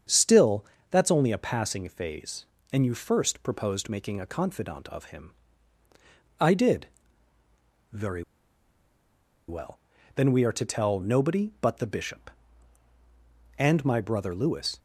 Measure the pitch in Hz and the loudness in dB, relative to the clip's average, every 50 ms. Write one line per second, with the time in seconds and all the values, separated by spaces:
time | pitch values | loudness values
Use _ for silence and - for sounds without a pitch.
0 | _ - - - - - 226 220 160 110 101 104 - _ _ _ _ _ - 185 | _ 2 2 2 6 8 8 8 8 6 2 -2 -6 _ _ _ _ _ 2 2
1 | 180 - 180 151 135 120 107 92 - - 127 117 110 - - 98 92 87 _ - | 4 4 4 4 4 2 0 -2 -4 -4 -2 -2 -2 -4 -4 -8 -8 -10 _ -8
2 | 90 82 76 - - - - - - _ _ _ _ _ - 135 135 123 117 - | -8 -8 -8 -10 -12 -14 -14 -14 -16 _ _ _ _ _ 0 0 2 2 0 -4
3 | - - 139 226 - - - - _ - 113 - - 104 95 98 - - 107 101 | -2 -2 0 0 0 -2 -4 -4 _ -6 -6 -2 -2 -4 -4 -4 -6 -6 -8 -8
4 | - - 101 98 92 - - - 185 190 - - - 87 78 71 - - - - | -6 -8 -8 -8 -8 -8 -4 -4 -4 -2 -4 -6 -8 -8 -10 -12 -14 -14 -14 -14
5 | - - - - - - _ _ _ _ _ _ _ _ _ _ _ _ _ _ | -14 -14 -18 -18 -18 -20 _ _ _ _ _ _ _ _ _ _ _ _ _ _
6 | _ - _ _ _ _ _ _ 165 156 202 180 247 240 156 - - _ _ _ | _ -20 _ _ _ _ _ _ 4 4 4 6 4 2 2 0 -4 _ _ _
7 | _ _ _ _ _ _ _ _ _ _ _ _ _ _ _ _ _ _ - 104 | _ _ _ _ _ _ _ _ _ _ _ _ _ _ _ _ _ _ -10 -6
8 | 107 101 92 87 85 _ _ _ _ _ _ _ _ _ _ _ _ _ _ _ | -6 -6 -6 -6 -8 _ _ _ _ _ _ _ _ _ _ _ _ _ _ _
9 | _ _ _ _ _ _ _ _ _ - 85 82 - - - _ _ _ _ _ | _ _ _ _ _ _ _ _ _ -12 -12 -12 -12 -14 -18 _ _ _ _ _
10 | _ _ _ - 135 139 123 127 123 113 - - 120 - - - 110 104 101 95 | _ _ _ 0 2 4 4 4 2 2 0 -2 -6 -4 -2 0 0 0 0 0
11 | 92 101 120 135 139 165 165 196 202 214 - _ - 117 - - 123 104 - 92 | 0 2 2 2 2 2 0 -2 -4 -4 -6 _ -2 -2 0 -2 -8 -6 -6 -6
12 | - - - - _ - - _ _ _ _ _ _ _ _ _ _ _ _ _ | -8 -8 -12 -14 _ -20 -20 _ _ _ _ _ _ _ _ _ _ _ _ _
13 | _ _ _ _ _ _ _ _ _ _ - - 139 143 160 160 131 139 120 117 | _ _ _ _ _ _ _ _ _ _ -4 2 2 4 4 4 2 0 0 0
14 | 98 104 113 101 95 98 87 90 127 - - 139 - - - - | 0 -2 -4 -2 -2 -4 -4 -2 -2 -2 -2 -4 -6 -8 -8 -6